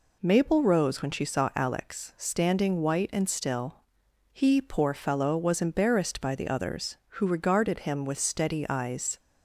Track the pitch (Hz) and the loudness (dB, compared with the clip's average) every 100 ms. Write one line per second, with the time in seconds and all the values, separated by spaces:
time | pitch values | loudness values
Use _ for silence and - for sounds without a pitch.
0 | _ _ 175 214 285 311 247 170 143 135 | _ _ 4 4 6 4 6 4 4 0
1 | - - 143 - 135 - 131 120 - - | -6 -4 -2 0 0 0 -2 -4 -8 -14
2 | - _ - - 170 190 196 180 156 165 | -14 _ -6 0 0 2 0 0 0 0
3 | 202 202 190 - 147 123 123 - _ _ | -2 -2 -2 -2 -4 -4 -6 -12 _ _
4 | _ _ _ - 269 269 269 - 147 143 | _ _ _ 0 4 4 0 0 0 0
5 | - 139 139 160 170 170 170 175 214 233 | -2 0 2 2 0 0 0 2 2 2
6 | 170 - 135 135 - 131 90 - - - | 0 -4 -6 -4 -4 -2 -4 -6 -8 -10
7 | _ - 190 170 180 190 220 175 156 143 | _ -4 -2 0 2 2 0 -2 -4 -4
8 | 139 143 - - 160 160 143 135 123 127 | -4 -4 -4 -2 -2 -2 -4 -4 -4 -6
9 | - - _ _ | -6 -8 _ _